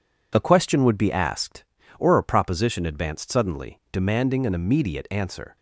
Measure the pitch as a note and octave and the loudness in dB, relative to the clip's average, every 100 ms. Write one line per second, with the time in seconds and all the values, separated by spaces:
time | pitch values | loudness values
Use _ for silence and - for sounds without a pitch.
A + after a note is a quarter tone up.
0 | _ _ _ A2 - F3+ - D#3 B2+ G#2 | _ _ _ -2 4 4 4 4 4 4
1 | G#2 F2 D#2+ - - - _ _ _ - | 0 0 -2 -4 -12 -14 _ _ _ -2
2 | E3+ D3+ - G#2+ F#2+ F2 A#2 G2+ E2+ D2+ | 2 2 4 0 0 -2 -2 -2 -6 -4
3 | E2 D2+ - B2 G2+ C#2+ B1 - _ G2 | -6 -6 -2 -2 -2 -6 -10 -16 _ -2
4 | F#2+ A2+ C3 C3 B2+ F2+ F2 D3 A2+ C#2 | 0 0 0 0 -2 -2 0 0 0 -6
5 | - G2+ F#2 - A1 _ | -6 -6 -6 -8 -16 _